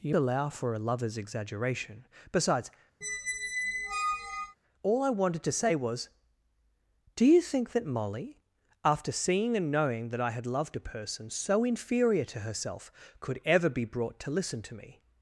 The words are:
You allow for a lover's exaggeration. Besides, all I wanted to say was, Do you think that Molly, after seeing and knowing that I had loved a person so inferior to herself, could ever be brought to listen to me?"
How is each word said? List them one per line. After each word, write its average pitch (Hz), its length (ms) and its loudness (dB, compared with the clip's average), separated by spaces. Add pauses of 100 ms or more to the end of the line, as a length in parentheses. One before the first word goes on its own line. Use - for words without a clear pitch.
You 151 140 0
allow 139 340 4
for 123 260 -4
a 107 60 -4
lover's 117 380 -2
exaggeration. 110 880 -6 (260)
Besides, 156 400 0 (2000)
all 240 220 2
I 269 60 2
wanted 185 340 0
to 151 80 0
say 180 240 2
was, 123 320 -2 (1040)
Do 226 100 4
you 330 160 10
think 262 320 0
that 240 140 0
Molly, 120 560 -4 (420)
after 147 280 2
seeing 214 440 2
and 170 140 0
knowing 131 380 2
that 117 120 -4
I 120 120 0
had 117 140 -6
loved 135 280 -2
a - 140 -6
person 110 420 -10
so 208 320 2
inferior 240 640 2
to - 160 -8
herself, 101 500 -6 (300)
could 131 240 -6
ever 170 260 6
be 123 140 0
brought 117 360 -4
to 151 120 -6
listen 143 300 -4
to - 120 -12
me?" - 260 -18 (220)